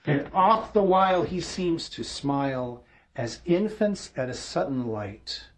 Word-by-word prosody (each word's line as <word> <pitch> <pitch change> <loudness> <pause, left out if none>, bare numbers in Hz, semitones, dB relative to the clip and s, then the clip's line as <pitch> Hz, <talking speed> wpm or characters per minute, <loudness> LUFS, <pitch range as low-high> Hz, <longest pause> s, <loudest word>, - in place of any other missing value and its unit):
And 145 -1 0
oft 220 +4 +5
the 210 - +6
while 190 -1 +5
he 180 -1 -3
seems 170 -1 -2
to - - -8
smile 130 -4 -3 0.3
As 115 -1 -6
infants 205 +2 0
at 130 -2 -3
a - - -6
sudden 125 +1 -3
light! 105 -1 -7
165 Hz, 150 wpm, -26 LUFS, 125-190 Hz, 0.3 s, the